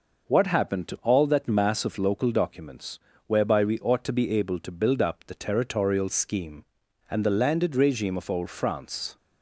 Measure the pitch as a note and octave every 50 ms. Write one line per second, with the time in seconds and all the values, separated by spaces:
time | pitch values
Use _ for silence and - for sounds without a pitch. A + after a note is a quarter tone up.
0 | _ _ _ _ _ _ B2+ E3+ G3 F#3+ F3+ D3 G2+ - G#2 F#2+ E2+ - - -
1 | - A#2 B2 C3+ D3+ C#3+ D3 C#3+ - - G#2+ G#2 G2+ G#2 A2 - - G#2+ - -
2 | F#2+ F#2+ G2+ - C3 B2 A2+ A2 F2+ - - - D#2+ D2 C2 A#1+ - - - -
3 | _ _ _ _ _ _ G#2+ G#2+ G#2+ G#2 A2 G#2+ G#2 G#2 A2+ A2+ - A2+ B2 B2
4 | _ - B2 B2 A#2+ D#2+ G#2+ G#2+ G2 F#2 F#2 E2+ - - F2 E2+ G#2 A#2 C3+ B2
5 | G#2+ E2+ - _ - - F2+ _ - - G2+ A2+ B2+ - - G#2+ G2+ G2 G2 G2
6 | F#2+ F#2+ - - - - G#2+ G2 F2 D#2 D2+ D2 - _ _ _ _ _ _ _
7 | _ _ - G#2+ G#2 G#2+ G2+ G#2 A#2+ C#3+ D#3+ E3+ F3 E3+ D3 - C#3+ C#3+ C3 G#2+
8 | G#2+ F#2+ F#2 F#2 - - F#2+ F2 F2 E2+ - - - A2+ E2+ C#2 B1+ - - -
9 | - - - _ _ _ _ _